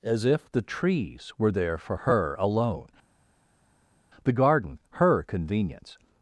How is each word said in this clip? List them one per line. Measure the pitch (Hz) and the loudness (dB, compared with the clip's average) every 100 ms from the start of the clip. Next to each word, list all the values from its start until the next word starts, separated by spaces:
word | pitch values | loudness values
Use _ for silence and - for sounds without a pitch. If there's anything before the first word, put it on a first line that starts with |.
As | 110 113 | 0 0
if | 117 151 _ | 2 0 _
the | 123 | -4
trees | 104 - 175 180 90 - - - | -4 -4 0 0 -4 -10 -18 -2
were | 107 | 0
there | 98 87 82 | 0 -2 -4
for | - | -6
her | 92 - 120 78 | -4 0 0 0
alone, | 71 98 107 117 95 - _ _ _ _ _ _ _ _ _ _ _ _ - | -2 0 0 -2 -4 -10 _ _ _ _ _ _ _ _ _ _ _ _ -4
the | - | -2
garden | 120 131 151 85 65 _ - | 4 4 4 -2 -14 _ 2
her | 180 117 | 2 4
convenience! | - 95 80 104 - - - - _ _ | 0 -6 -2 -2 -2 -6 -20 -20 _ _